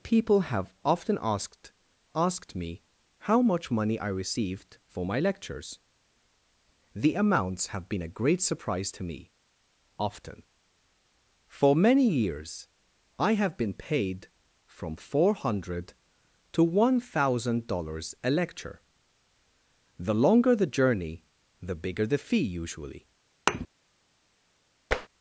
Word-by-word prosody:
People 225 -3 +4
have 110 - -4
often 170 +7 +1
asked 105 -3 -4 0.4
asked 180 - -1
me 85 -2 -8 0.4
how 225 +4 +4
much 175 - +1
money 110 -1 0
I 105 - -5
received 95 +1 -4
for 90 - -6
my 100 +8 -1
lectures. 195 +4 -4 1.2
The 130 +10 +3
amounts 100 - +2
have 100 -4 -9
been 100 -4 -3
a 85 0 -9
great 150 - +2
surprise 95 - -1
to - - -12
me, 85 -5 -10 0.7
often. - - -6 1.1
For 140 0 +4
many 245 - +6
years 95 - -3 0.5
I 220 - +4
have 200 -6 0
been 110 -5 -2
paid 95 - -3 0.4
from 80 -1 -10
four 165 - +3
hundred 95 - -5 0.6
to 165 - +4
one 225 +9 +4
thousand 125 - 0
dollars 80 -4 -5
a 125 - +2
lecture. 170 +4 -3 1.2
The 105 +5 -1
longer 235 - +6
the 195 -4 +2
journey 110 - +1 0.4
the 90 0 -6
bigger 95 +5 -2
the 145 +6 +1
fee 230 +6 +1
usually. 85 -6 -9
120 Hz, 115 wpm, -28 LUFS, -, 1.2 s, many